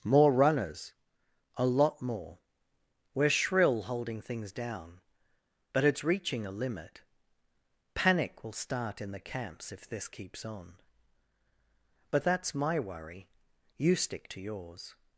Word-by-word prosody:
"More 145 +5 +8
runners. 130 - +3 0.6
A 125 - +2
lot 140 +4 +4
more. 120 -6 -6 0.7
We're 145 +2 +4
shrill 145 - +4
holding 120 -3 -5
things 115 -5 -7
down, 95 -7 -8 0.7
but 130 - +3
it's 145 -1 +4
reaching 165 - 0
a 95 - -7
limit. 115 +1 -7 0.9
Panic 185 -4 +3
will 110 -1 -9
start 115 -4 -4
in 100 -1 -8
the 100 - -9
camps - - -8
if - - -14
this - - -5
keeps 95 +2 -12
on. 95 -5 -11 1.4
But 145 - +2
that's 180 -2 +1
my 150 +3 +1
worry. 90 - -9 0.5
You 170 +6 +4
stick - - -2
to 95 - -10
yours." 95 -4 -10
120 Hz, 130 wpm, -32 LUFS, 100-145 Hz, 1.4 s, More